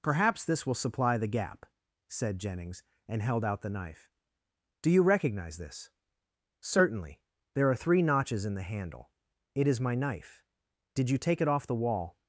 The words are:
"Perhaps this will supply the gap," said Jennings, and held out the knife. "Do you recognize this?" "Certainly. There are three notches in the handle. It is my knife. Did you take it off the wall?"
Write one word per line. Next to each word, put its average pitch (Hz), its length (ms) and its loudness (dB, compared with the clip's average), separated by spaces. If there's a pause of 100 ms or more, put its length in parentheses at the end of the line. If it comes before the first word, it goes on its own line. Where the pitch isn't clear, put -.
"Perhaps 175 440 0
this 165 200 0
will 131 80 0
supply 120 440 0
the 110 100 0
gap," 107 380 -4 (420)
said 104 320 -4
Jennings, 90 440 -8 (240)
and 110 140 -4
held 113 240 0
out 101 160 -2
the 107 80 -6
knife. 92 400 -8 (720)
"Do 160 80 2
you 180 140 6
recognize 104 540 0
this?" - 340 -14 (680)
"Certainly. 107 640 2 (320)
There 139 160 4
are 127 60 4
three 175 280 4
notches 135 440 2
in 104 80 -2
the 95 80 -4
handle. 87 500 -8 (420)
It 139 140 2
is 123 120 2
my 123 160 0
knife. 127 480 -6 (500)
Did 127 160 0
you 135 80 2
take 170 240 0
it 156 60 2
off 143 180 0
the 127 80 -2
wall?" 113 440 -2 (100)